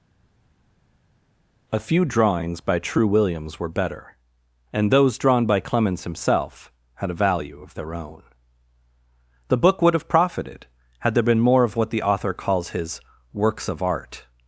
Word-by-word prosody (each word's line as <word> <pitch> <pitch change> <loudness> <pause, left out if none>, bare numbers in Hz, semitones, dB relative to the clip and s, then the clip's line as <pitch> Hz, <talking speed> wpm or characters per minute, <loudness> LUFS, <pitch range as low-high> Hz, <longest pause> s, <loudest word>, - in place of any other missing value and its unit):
A 110 - -1
few 165 +11 +1
drawings 90 - 0
by 85 - 0
True 110 +6 +1
Williams 85 -7 0
were 85 - -4
better, 90 +1 -5 0.6
and 105 -1 +1
those 135 -3 +5
drawn 125 -3 +3
by 105 -3 +2
Clemens 100 -3 -1
himself 85 -6 -2 0.2
had 100 +5 -5
a 85 - -8
value 85 -8 0
of - - -19
their 80 +2 -9
own. 80 -1 -11 1.3
The - - +2
book 185 +7 +4
would 170 0 +6
have 165 -2 -2
profited 175 +1 0 0.3
had - - +1
there 120 - +3
been 115 0 +3
more 125 +1 +5
of 115 -2 -3
what 110 -1 0
the 115 -2 -2
author 100 -1 0
calls 90 -1 -2
his 80 0 -6 0.3
"works 110 +1 -1
of 90 -1 -5
art." 90 -8 -4
105 Hz, 160 wpm, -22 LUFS, 85-120 Hz, 1.3 s, would